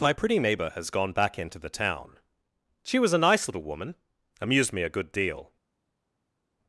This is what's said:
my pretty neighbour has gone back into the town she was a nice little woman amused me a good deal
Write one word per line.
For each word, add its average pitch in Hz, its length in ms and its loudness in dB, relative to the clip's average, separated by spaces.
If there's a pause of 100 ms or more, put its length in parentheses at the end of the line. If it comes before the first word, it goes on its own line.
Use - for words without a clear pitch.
my 147 120 4
pretty 220 280 2
neighbour 104 380 2
has 82 140 -8
gone 95 200 0
back 101 300 0
into 85 180 -8
the 82 100 -10
town 90 520 -6 (640)
she 254 160 0
was 202 120 4
a 175 60 4
nice 185 300 4
little 87 160 -6
woman 80 320 -8 (440)
amused 127 320 2
me 92 100 -2
a 82 60 0
good 85 220 -4
deal 82 400 -4 (1200)